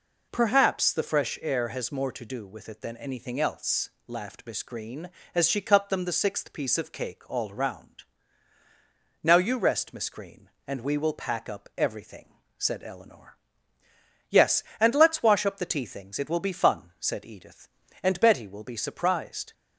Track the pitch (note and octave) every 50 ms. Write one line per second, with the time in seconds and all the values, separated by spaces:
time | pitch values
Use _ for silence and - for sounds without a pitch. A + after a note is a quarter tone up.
0 | _ _ _ _ _ _ - - A#3+ G#3 A3+ C4+ B3+ E3 - - - - - E3
1 | D3 - - D3 C3+ - - - D#3+ D#3 C#3 B2+ A#2+ A2+ A#2+ B2+ A#2 - C#3+ C3+
2 | C3+ C3 - - A#2+ G#2+ C3 A#2+ G#2 F#2+ G2 G#2 - - G#2+ _ - A#2 A#2 A2+
3 | A#2 C3+ C3 A#2+ - B2+ B2 C#3 D3+ B2+ E2 - - - - - - - _ _
4 | _ - A#2 A#2 G#2 G2 - - - A#2 G#2+ - - - B2 A2+ G#2+ A2 B2 D3
5 | E3+ E3+ _ - - - _ F3 E3+ - - G#3 F#3+ - G#3 G3 - - F#3+ F#3
6 | F3+ F3 E3 - - G3 F#3+ - - - - - C#3+ B2+ - - D3+ - - -
7 | B2+ F#2+ F2+ _ - - B2 B2 A2 G2+ G2+ A2+ C3+ C3 G2+ E2 - - _ -
8 | - _ _ _ _ _ _ _ _ _ _ _ _ _ _ _ _ _ _ _
9 | _ _ _ _ - D#3+ E3+ F3+ F#3 G#3 C4 A#3+ G3 D3+ A#2+ - - - - G#2+
10 | - - - - G2+ F2 F2+ F2+ - _ _ _ _ - C#3 B2+ A2+ C#3 D3 D3
11 | D3 D#3 D3+ - - - A#2 A2+ - - G#2 G2+ _ - _ - D#3 C3 G#2+ G#2+
12 | G2 - - - - _ _ _ _ _ _ _ - - A#2 G2+ - G#2 F#2+ F#2
13 | F#2 F2+ F#2 - - - - _ _ _ _ _ _ _ _ _ _ _ _ _
14 | _ _ _ _ _ _ F#3+ G3 C3+ - - - - - - - A3 A#3 A#3 C#4+
15 | D#4 D#4+ - - - A3 G#3 - - G3+ G3 - F3+ - - D3+ B2 - - G2+
16 | F#2+ G2 G#2 - C#3 C3+ E3 E3+ D#3+ G3 F3 - - D#3 A2 E2+ E2+ F2 _ _
17 | - - A#2+ G#2 - A2 A2 F#2 - F#2 - - - _ _ _ _ _ - -
18 | - F#3+ F#3 - A3+ A#3 G3 C3+ A2+ F#2+ F#2+ G#2 G#2+ - A#2+ A2+ - C#3+ - -
19 | - F3+ F#3 D#3+ A2 - - - - - _ _ _ _ _